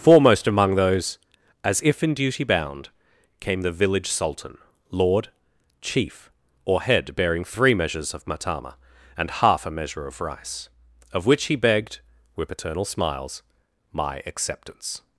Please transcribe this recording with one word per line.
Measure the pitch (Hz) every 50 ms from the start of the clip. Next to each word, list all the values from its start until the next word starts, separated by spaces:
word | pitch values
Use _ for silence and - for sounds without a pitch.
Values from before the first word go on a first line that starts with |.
Foremost | - 160 165 156 139 127 107 - -
among | 113 104 101 101 95 95
those, | 95 95 92 95 95 - - - _ _ _ _ _ _ _ _ _ -
as | 98 101 -
if | - 151 143 -
in | 170 160 147
duty | 131 135 135 - - 143
bound, | 117 98 85 78 71 69 69 67 - _ _ _ _ _ _ _ _ _ _
came | - 104 95 92
the | 90 90 85
village | 85 101 95 95 95 87 -
sultan | - - 92 80 71 - - - - _ _ _ _ _ _ _
lord, | - 90 92 90 92 107 113 - _ _ _ _ _ _ _ _ _ _
chief, | - - - 139 101 - - - - - _ _ _ _ _ _ _
or | - 95 90
head | - - 123 92 69 - 69
bearing | - 90 85 82 85 87
three | - - 110 127 131 120
measures | 92 82 76 76 78 73 - -
of | 80 _
matama | - 80 - - 92 82 71 62 65 - _ _ _ _ - - - -
and | - 85 85 - -
half | - 113 - - -
a | 90
measure | 78 80 78 76 - 78 73
of | 78 - -
rice, | 87 78 69 - - - - - - _ _ _ _ _ _ _ _ _
of | - 95 87
which | 113 147 143 -
he | - 156
begged, | 123 120 117 107 107 110 - - - _ _ _ _ _ _ _
with | - 80
paternal | - - - - 85 80 87 101
smiles, | - - - 90 80 71 65 67 65 - - _ _ _ _ _ _ _ _ _ _
my | - 78 76 71 69 69 -
acceptance. | - - - - - 76 _ _ - - _ - - - - _ _ _